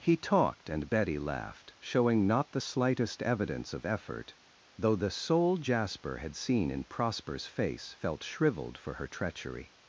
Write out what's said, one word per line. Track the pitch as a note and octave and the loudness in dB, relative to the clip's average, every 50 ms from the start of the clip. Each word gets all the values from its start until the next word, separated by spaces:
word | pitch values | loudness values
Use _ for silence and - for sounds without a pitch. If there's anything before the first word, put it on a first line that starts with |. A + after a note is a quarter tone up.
| - | 6
He | E3 E3+ | 4 4
talked | D#3+ - - G#3 F#3 C3+ D2+ - - - | 4 4 2 4 4 4 4 2 -4 -6
and | - D#2 D#2 D2 C#2+ | -4 -2 -2 0 2
Betty | A2+ A2 G2+ F2+ D2+ D2 | 2 2 2 2 0 -2
laughed, | D2 D2+ C#2+ B1 G#1+ G#2 G2+ - - - - - | -2 -2 -4 -4 -6 -8 -12 -16 -20 -20 -20 -18
showing | - - - C3 A#2+ A#2+ A#2 A2 G2 | -12 0 2 4 4 6 4 4 6
not | G2 A2 B2+ D3 - - | 6 4 2 2 0 -4
the | |
slightest | C3+ - - - C3 B2 C3 B2+ - A#2+ G#2 - - | -6 -4 -2 0 2 2 2 2 2 0 -2 -2 -2
evidence | - A2+ B2 G2+ G#2 D2 C#2 B1 A#1+ - - | 0 0 2 2 0 -2 -2 -4 -4 -6 -8
of | C2 - | -6 -2
effort, | F2+ A2 G2+ - - A1+ A1+ A1+ - - - - - - - - - - | -2 -2 -2 -4 -8 -8 -8 -10 -12 -18 -20 -20 -20 -20 -20 -20 -20 -6
though | - G2+ A2 A2 | 0 2 2 2
the | F#2 G2+ G2 | 4 2 -2
soul | - - - - E3 E3+ E3+ F3 F#3 | -2 -4 0 2 2 4 4 4 2
Jasper | F3 C#3+ B2+ B2 A2+ G#2+ F#2+ - - - C#2+ C2 A#1+ | 0 0 0 2 2 0 -2 -6 -8 -6 -8 -6 -6
had | D2 D#2 D2 | -6 -8 -8
seen | - - - B2+ A2+ F2 C#2 | -6 0 2 2 4 4 2
in | C2 C#2 C2 | 0 -4 -6
Prosper's | - - - A#2+ A#2 A2 - - - C#2+ C2+ - | -6 -4 -2 -2 -2 -2 -4 -6 -6 -8 -6 -8
face | - - - A2+ D#2+ B1 A#1 - - | -8 -4 -2 -2 -2 -2 -6 -10 -14
felt | - - - F2 D#2 - - | -12 -4 -4 -4 -4 -4 -6
shriveled | - - - D#3 D3+ A2+ D#2 B1 A#1+ B1 | -10 -2 2 2 2 2 0 -8 -8 -10
for | - - C#2 C2+ | -10 -10 -10 -6
her | - C#2+ | -6 -8
treachery. | C#2 - - G2+ F2 - - - B1+ B1 B1+ C#2 - - - - | -8 -4 -4 -4 -4 -4 -6 -10 -8 -8 -10 -12 -14 -20 -20 -20